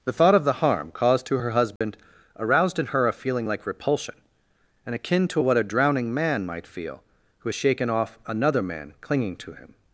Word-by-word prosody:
The 130 - -3
thought 170 +4 +7
of 200 -7 +5
the 140 -2 +1
harm 75 +2 +1
caused 125 +7 +2
to 135 - +1
her 120 -2 -2
husband 110 -3 -1 0.4
aroused 165 - +2
in - - -1
her 130 -3 +2
a 115 - +2
feeling 125 -4 -3
like 105 -3 -4
repulsion, - - -2 0.7
and 120 - -6
akin 180 +9 +1
to 155 - +1
what 130 -2 +3
a 115 - +3
drowning 125 +2 +1
man 145 - 0
might 85 -1 -9
feel - - -10 0.4
who - - -5
has - - -4
shaken 130 -3 +1
off 115 0 -2
another 125 +3 +1
man 75 -5 -8
clinging 120 -12 -2
to - - -13
him. - - -21
120 Hz, 205 wpm, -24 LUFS, 110-140 Hz, 0.7 s, thought